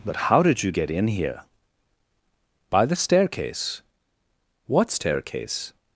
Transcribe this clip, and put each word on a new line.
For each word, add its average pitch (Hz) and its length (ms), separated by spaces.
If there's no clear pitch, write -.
"But 92 140
how 131 260
did 165 220
you 95 80
get 80 220
in 92 160
here?" 85 360
"By 101 160
the 160 100
staircase." - 840
"What 196 240
staircase?" - 840